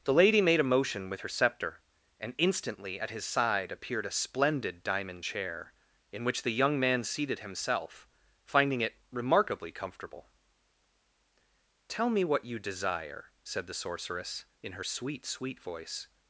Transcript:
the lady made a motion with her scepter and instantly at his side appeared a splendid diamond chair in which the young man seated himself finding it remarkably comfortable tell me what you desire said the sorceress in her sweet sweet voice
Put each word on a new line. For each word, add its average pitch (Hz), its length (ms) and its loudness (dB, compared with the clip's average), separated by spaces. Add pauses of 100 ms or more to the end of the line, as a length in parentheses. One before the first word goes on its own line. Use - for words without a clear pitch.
the 135 100 2
lady 202 280 8
made 165 180 6
a 151 40 6
motion 127 480 2
with 98 100 -4
her 104 100 -8
scepter - 520 0 (400)
and 117 160 -6
instantly 101 640 0
at 110 100 -4
his 110 140 -8
side 107 460 0
appeared 107 340 -4
a 98 60 -4
splendid 127 720 0
diamond 95 400 -2
chair 87 520 -6 (380)
in 110 140 -6
which 123 160 0
the 123 100 -2
young 135 280 2
man 127 240 2
seated 131 380 -4
himself 98 680 -6 (360)
finding 139 380 2
it 113 140 -2 (160)
remarkably 123 600 0
comfortable - 560 -12 (1600)
tell 233 200 0
me 208 160 4
what 147 200 2
you 120 120 -6
desire 90 760 -4 (100)
said 90 240 -6
the 92 80 -8
sorceress - 680 -6 (160)
in 95 120 -10
her 95 120 -8
sweet - 420 -6
sweet 131 340 -6
voice - 480 -10 (220)